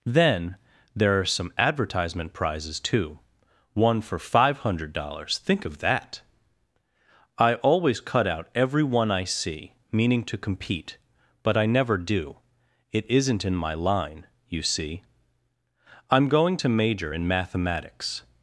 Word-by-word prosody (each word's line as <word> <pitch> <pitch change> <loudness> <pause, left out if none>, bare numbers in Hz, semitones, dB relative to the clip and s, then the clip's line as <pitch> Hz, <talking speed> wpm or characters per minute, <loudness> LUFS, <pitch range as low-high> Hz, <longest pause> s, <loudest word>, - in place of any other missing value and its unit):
Then, 120 - +3 0.4
there 100 -2 +4
are 95 - -1
some 90 0 -1
advertisement 85 -2 0
prizes, 75 0 -4
too. - - -1 0.5
One 115 +1 +3
for 115 - -7
five 140 0 +4
hundred 80 - -4
dollars; 75 -1 -4
think 195 +1 0
of 75 - -9
that! - - -1 1.2
I 115 +1 +5
always 155 - +3
cut 120 -5 +1
out 85 -1 -4
every 130 +5 +2
one 120 -6 +2
I 95 -1 +1
see, 90 +3 -4 0.2
meaning 120 +1 +3
to - - -6
compete, 95 -4 -6 0.5
but 110 - +2
I 110 -1 +4
never 115 -1 +3
do. 95 +2 -3 0.5
It 110 0 -1
isn't 130 -5 +2
in 95 -1 0
my 80 -3 -3
line, 80 -2 -2 0.2
you 85 -2 -5
see. 80 +3 -2 1.1
I'm 135 +2 +6
going 160 +6 +4
to 140 - 0
major 110 -9 +1
in 85 +2 -3
mathematics." 90 -5 -3
100 Hz, 140 wpm, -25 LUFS, 85-120 Hz, 1.2 s, I'm